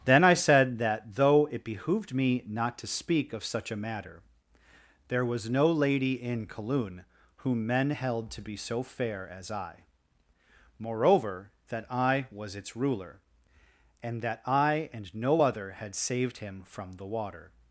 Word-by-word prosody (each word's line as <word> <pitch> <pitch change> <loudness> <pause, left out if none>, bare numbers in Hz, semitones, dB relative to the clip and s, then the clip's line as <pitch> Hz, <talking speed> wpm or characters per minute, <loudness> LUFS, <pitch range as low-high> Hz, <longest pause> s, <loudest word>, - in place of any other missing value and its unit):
Then 130 +6 +9
I 180 -1 +11
said 135 -8 +6
that 110 -2 -2
though 145 +2 +7
it 120 -1 -7
behooved 130 - -3
me 130 -2 +1
not 115 +3 -3
to - - -11
speak 160 -8 -1
of 110 - -7
such 115 0 -4
a - - -4
matter, 105 -6 -8 0.9
there 125 0 +1
was 120 -1 -3
no 140 +6 +5
lady 140 -4 +2
in 120 -3 -5
Kaloon 110 -6 -4 0.3
whom 115 -4 -2
men 130 +4 +2
held 125 -6 -3
to - - -10
be 105 0 -10
so 115 +5 -4
fair 115 -7 -6
as 90 +1 -13
I; - - -8 0.9
moreover, 110 - +2 0.2
that 115 -2 -6
I 130 +2 +2
was 100 -1 -11
its 100 +2 -11
ruler, 120 -8 -3 0.8
and 115 -1 -7
that 115 -1 -4
I 150 +4 +2
and 105 -6 -12
no 135 +8 +3
other 110 -9 +1
had 95 0 -12
saved 125 +2 -1
him 95 -3 -12
from 95 -2 -13
the 95 +1 -14
water. 100 -5 -7
115 Hz, 165 wpm, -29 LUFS, 105-130 Hz, 0.9 s, I